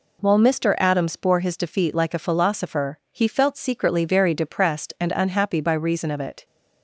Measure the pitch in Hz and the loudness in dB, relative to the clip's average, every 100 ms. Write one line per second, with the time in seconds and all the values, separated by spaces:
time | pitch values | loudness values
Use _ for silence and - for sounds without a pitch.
0 | _ _ 202 208 233 269 220 - 185 185 | _ _ 2 6 4 4 -2 2 2 2
1 | 170 - 185 180 180 170 170 - 170 165 | 0 -2 0 0 0 -4 -4 -2 0 0
2 | 165 165 - 165 180 208 170 151 139 147 | -2 -2 -2 0 0 -2 -4 -4 -4 -8
3 | _ - 220 - 277 - - - 180 170 | _ -2 -2 2 0 0 -6 -2 0 0
4 | 165 185 185 156 156 - 180 151 - - | 2 2 2 0 -4 0 -2 -2 -10 -6
5 | 175 - 190 196 202 160 156 160 165 170 | -4 -2 -2 -2 -2 -2 0 -2 -2 -2
6 | 156 147 139 - _ _ _ _ | -4 -4 -8 -10 _ _ _ _